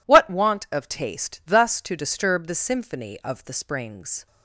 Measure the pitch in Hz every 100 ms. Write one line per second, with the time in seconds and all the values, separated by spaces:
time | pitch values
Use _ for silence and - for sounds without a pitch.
0 | - 311 - 180 214 202 - 147 - -
1 | 127 85 - - - 214 233 - - 165
2 | 147 - 196 180 165 175 - 254 226 135
3 | 110 101 - 123 - 127 - 139 117 101
4 | 82 - - _